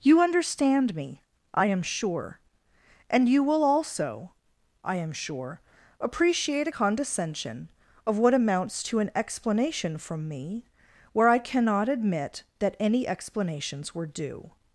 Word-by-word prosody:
You 305 +4 +9
understand 285 - +3
me, 140 -2 -9 0.3
I 190 - +4
am 195 -3 +1
sure, 175 0 -4 0.7
and 245 +1 +5
you 275 +3 +5
will 300 +1 +3
also, 295 +3 0 0.5
I 185 - -2
am 165 -3 -4
sure, 130 -2 -8 0.4
appreciate 330 -3 +1
a - - +1
condescension 195 - -2 0.4
of 220 -1 +1
what 245 +3 +6
amounts 210 -6 +2
to 225 -2 -1
an 210 - 0
explanation 220 - -1
from 155 0 -8
me 160 - -9 0.5
where 230 +1 +7
I 235 - +7
cannot 235 -4 +1
admit 205 - -2 0.2
that 195 -3 0
any 225 +5 +1
explanations 160 -7 -5
were 165 0 -5
due. 150 -1 -9
215 Hz, 135 wpm, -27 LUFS, 165-265 Hz, 0.7 s, You